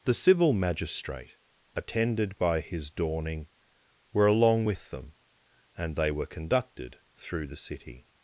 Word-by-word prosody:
The 125 - +3
civil 175 -1 +6
magistrate, 90 -7 -3 0.4
attended 110 -3 -1
by 85 -3 +2
his 80 -4 -7
dawning, 80 -1 -4 0.6
were 105 0 +5
along 115 +1 +5
with 105 -5 -3
them, 65 - -12 0.6
and 80 -2 -5
they 80 -1 +1
were 75 - -4
conducted 100 - -3 0.2
through 80 -4 -6
the 70 +1 -6
city. 60 +1 -10
85 Hz, 130 wpm, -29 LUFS, 80-115 Hz, 0.6 s, civil